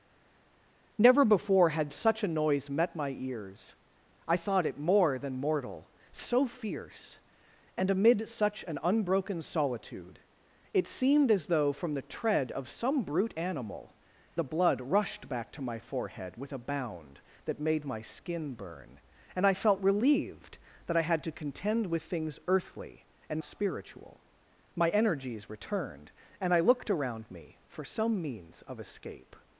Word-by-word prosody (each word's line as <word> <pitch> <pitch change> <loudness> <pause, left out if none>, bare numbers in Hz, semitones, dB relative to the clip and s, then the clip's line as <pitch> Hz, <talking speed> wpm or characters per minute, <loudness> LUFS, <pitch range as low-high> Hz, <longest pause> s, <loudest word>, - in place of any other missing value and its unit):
Never 255 +5 +9
before 195 -4 +5
had 150 -1 -2
such 225 +6 +1
a 185 -5 0
noise 145 -3 +1
met 165 +6 0
my 145 -3 -2
ears. 115 -8 -8 0.5
I 165 +1 +4
thought 185 0 +1
it - - -3
more 165 -4 +4
than 135 -2 -5
mortal; 145 -1 -3 0.2
so 255 +3 +1
fierce, 235 -3 -9 0.6
and 190 +1 +1
amid 220 +3 +5
such 210 -2 -1
an 155 -4 -4
unbroken 190 -1 +1
solitude, 140 -7 -4 0.5
it 380 -3 +3
seemed 275 -1 +4
as 190 -9 +3
though 150 -4 +3
from 150 +2 -4
the 140 -2 -5
tread 210 - 0
of 135 -1 -6
some 265 - -1
brute 185 +7 -1
animal, 165 - -5 0.4
the 165 -6 -1
blood 160 -5 +2
rushed 205 +9 0
back 120 -3 -5
to 145 - -12
my 120 -3 -4
forehead 95 -5 -6
with 140 +5 -10
a 135 - -5
bound 120 - -7 0.2
that - - -4
made 155 0 0
my 130 -6 -5
skin 155 - -6
burn, 85 - -14 0.3
and 185 +2 +2
I 195 - +7
felt 195 0 +2
relieved 210 +9 +2 0.3
that 170 - +1
I - - +6
had 165 -1 0
to 165 - -6
contend 210 - -2
with 165 -3 -2
things 160 -2 -4
earthly 185 0 -2 0.2
and 155 +1 -3
spiritual; 195 +6 -6 0.5
my 170 -1 +3
energies 135 - 0
returned, 110 - -6 0.3
and 180 -2 0
I 170 - +6
looked 245 +2 +3
around 125 - -2
me 85 -5 -15
for - - -10
some 220 -3 -1
means 110 - -8
of - - -10
escape. - - -12
165 Hz, 155 wpm, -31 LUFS, 135-200 Hz, 0.6 s, Never